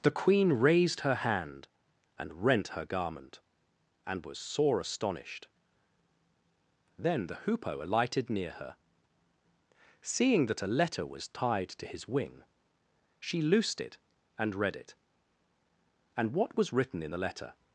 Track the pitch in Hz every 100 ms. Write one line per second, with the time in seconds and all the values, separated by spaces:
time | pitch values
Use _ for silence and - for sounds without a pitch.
0 | 151 - - 202 196 120 139 170 175 -
1 | 143 123 120 101 78 69 - _ _ _
2 | _ - 80 78 110 117 87 - 78 95
3 | 85 76 65 - _ _ _ _ _ _
4 | - 190 73 71 - - 147 107 80 -
5 | 104 82 - - - _ _ _ _ _
6 | _ _ _ _ _ _ _ _ _ -
7 | 147 156 82 - - 220 - 71 80 110
8 | 123 139 120 101 85 - 65 - _ _
9 | _ _ _ _ _ _ _ _ - _
10 | - - 254 214 117 - 98 123 170 -
11 | 73 67 - - 123 104 92 - 87 85
12 | - 135 78 65 - _ _ _ _ _
13 | _ _ - 175 156 208 208 - 67 -
14 | _ _ _ - 110 98 101 - - -
15 | _ _ _ _ _ _ _ _ _ _
16 | _ - 113 151 - - 208 120 123 90
17 | 78 87 92 - - - _